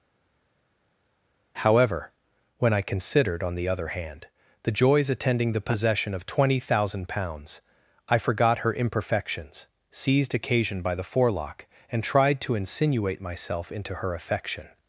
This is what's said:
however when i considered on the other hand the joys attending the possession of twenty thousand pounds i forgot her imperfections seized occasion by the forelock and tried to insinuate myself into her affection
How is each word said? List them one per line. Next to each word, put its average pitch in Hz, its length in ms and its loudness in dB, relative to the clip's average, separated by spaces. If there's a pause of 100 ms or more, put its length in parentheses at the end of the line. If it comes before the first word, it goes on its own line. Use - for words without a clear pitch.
(1600)
however 110 520 4 (440)
when 117 160 2
i 101 80 2
considered 95 600 0
on 90 140 -2
the 87 140 -2
other 87 180 -2
hand 80 400 -10 (360)
the 113 100 -2
joys 135 360 4
attending 120 440 0
the 107 160 -4
possession 110 440 0
of 92 120 -8
twenty 135 340 2
thousand 104 480 0
pounds 80 540 -6 (480)
i 120 80 4
forgot 113 420 2
her 113 140 0
imperfections 104 920 -4 (220)
seized 139 460 0
occasion 113 460 0
by 87 140 -2
the 92 140 -6
forelock 98 560 0 (240)
and 113 140 -2
tried 135 380 4
to 123 140 -2
insinuate 104 680 0
myself 87 500 -6
into 98 240 -6
her 92 180 -4
affection 85 540 -6 (220)